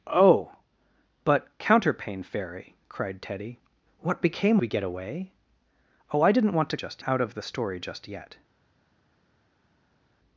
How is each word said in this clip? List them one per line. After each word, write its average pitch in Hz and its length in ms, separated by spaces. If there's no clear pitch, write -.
"Oh! 165 480
but, 143 240
Counterpane 123 640
Fairy," 90 520
cried 101 320
Teddy, 104 380
"what - 220
became 202 380
we 123 80
get 107 180
away? 95 480
Oh, 147 100
I 165 100
didn't 214 220
want 156 180
to 143 60
just - 300
out 131 160
of 113 140
the 107 60
story 98 380
just - 280
yet!" 87 300